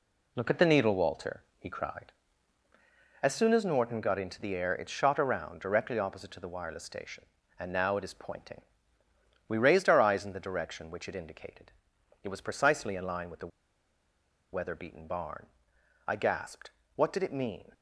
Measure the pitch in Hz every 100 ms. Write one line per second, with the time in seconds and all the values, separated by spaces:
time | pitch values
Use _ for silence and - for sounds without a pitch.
0 | _ _ _ - 117 143 170 151 110 95
1 | 80 - - - _ _ - - 78 -
2 | - _ _ _ _ _ _ _ _ _
3 | _ _ 139 - 226 226 196 139 117 113
4 | 107 95 92 - 104 92 90 - - -
5 | 139 147 139 101 80 85 95 107 - 113
6 | 98 92 98 - 90 90 82 78 - -
7 | - - _ _ _ _ 90 92 95 101
8 | 95 - - - - - _ _ _ _
9 | _ _ _ _ _ 110 131 185 190 156
10 | 107 101 101 92 95 90 80 - 80 82
11 | - 95 80 78 - - - _ _ _
12 | _ _ 101 95 - - 143 151 107 95
13 | 92 87 87 82 90 _ _ _ _ _
14 | _ _ _ _ _ 92 87 82 87 -
15 | 80 87 78 - - _ _ _ _ _
16 | - 104 110 90 - - - _ _ -
17 | 156 190 185 135 123 87 - _